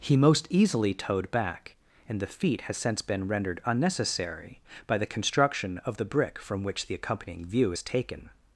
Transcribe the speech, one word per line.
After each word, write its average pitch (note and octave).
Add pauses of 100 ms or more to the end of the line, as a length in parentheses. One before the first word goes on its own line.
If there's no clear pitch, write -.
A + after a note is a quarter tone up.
He C#3
most D3
easily A#2+
towed F#2+
back, G2+ (320)
and G#2
the G2
feat -
has -
since A2
been G2
rendered G2
unnecessary A#2 (260)
by A2
the G#2+
construction G#2+
of A2+
the G#2+
brick B2+
from G2
which -
the F#2
accompanying E2+
view G2+
is F2
taken. - (260)